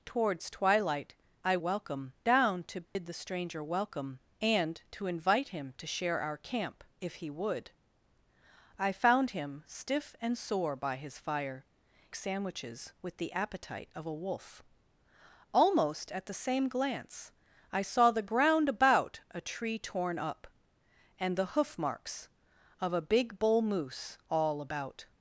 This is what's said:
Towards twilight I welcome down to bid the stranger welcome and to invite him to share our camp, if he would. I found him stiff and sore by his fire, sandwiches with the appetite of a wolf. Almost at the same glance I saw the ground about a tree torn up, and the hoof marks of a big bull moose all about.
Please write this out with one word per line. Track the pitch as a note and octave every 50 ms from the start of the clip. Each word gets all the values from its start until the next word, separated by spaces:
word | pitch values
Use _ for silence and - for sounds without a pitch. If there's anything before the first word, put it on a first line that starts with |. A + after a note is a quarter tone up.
| _
Towards | - - A#3+ A3+ G#3+ F#3 D#3+ - -
twilight | - - G3 F#3+ G3+ G#3+ G#3 E3+ D3 D3 - - - _ _ _ _ _ -
I | F#3 F#3+
welcome | F3+ D#3+ E3+ F#3+ G#3 _ - D3 C#3 C3+ C3 - _ _
down | A3+ B3 C4+ C4 A3 F#3 F3+ E3
to | - - F#3+
bid | E3+ _ _ G3 E3+
the | F3 E3+
stranger | - - - F#3+ F3+ F3+ E3+ - D#3+ D3+
welcome | D3+ E3+ F#3 G#3 - - D3 C#3 C3+ C3+ C3 _ _ _ _
and | A3 A3 A3+ G3 E3 D#3+ E3 - _ _
to | - - G3+
invite | F#3 F3 E3 D#3+ F#3 G3+ B3 C#4 -
him | - D#3 C#3 C3 C3 -
to | -
share | D3+ - - F3+ E3+ E3+ A#2+
our | G#2+ D#3 D3+ -
camp, | - - B3 A#3+ F#3 C3 - _ - _ _ _
if | F#3 E3+ -
he | - E3+ D3+
would. | C#3+ D#3 G3 G#3+ F3 A#2+ - - _ _ _ _ _ _ _ _ _ _ _ _ _ _ _ - - - - _ _ -
I | F#3+ G3
found | F#3+ - - A#3+ A#3+ C4 C4+ B3
him | - F3 C#3+ C#3+ C#3 D#3 -
stiff | - - - - - C4+ D4 C#4+ - - _
and | A3+ A#3 A#3+ -
sore | - - G#3+ F#3+ F3 D3+ C#3
by | C3+ C#3+ C#3 B2+
his | C3 D3 C#3 - -
fire, | _ D#3+ D3+ D3 C#3+ C3+ C3 C3 - _ _ _ _ _ _ _ _ _ -
sandwiches | - - G3 F#3+ G3 G3+ F#3 - - - A#2+ A#2 - - - _ _
with | - F3+ -
the | - F3 -
appetite | - F3+ G3+ G#3 - F3+ - - B2+ - - _ _
of | E3 D#3
a | E3 D#3
wolf. | D#3 F3 G3 F3 - - - - - - _ _ _ _ _ _ _ _ _ _ _ - - - - - _
Almost | - A#3 D#4 G4 G4+ C4 D#3+ D3 D#3 - - -
at | - F#3+ -
the | - F#3+
same | - - - B3+ C4+ C4+ C4
glance | B3+ B3+ C4+ C#4 A#3 C#3+ - - - - - - _ _ _ _ _ _ _ _
I | - G3
saw | G3+ - - B3 A#3+ A#3+
the | A3 A3
ground | G3+ G3 A3 A#3+ C#4 D#4 D#4+ D#4+ D#4 C#4
about | A3+ - C4+ C4+ B3 F3 - - - - - _
a | - F3
tree | - - - - A#3 A3+ A3+ G#3+
torn | - - - F#3 F3+ F3+ E3+ -
up, | - D#3+ - _ - - _ _ _ _ _ _ _ _ _ _ _ _ _ -
and | F#3 F#3 F3+
the | F3 F#3+ F3+ -
hoof | D4+ D4 - -
marks | - D#3 C#3 A#2 - _ - - - - _ _ _ _ _ _ _ _ _ _ _
of | F#3 F3+
a | F3 F3
big | D#3 - G#3+ A#3+ B3+ A#3 G3+ -
bull | A3 A3 A3 A3+
moose | A3+ G#3+ G3+ F3+ C#3+ B2+ - - - - - - _ _
all | E3+ D#3+ D#3 D#3 D3 D3
about. | C#3+ C#3 D3+ D3 C#3 C3 - - - _ _ _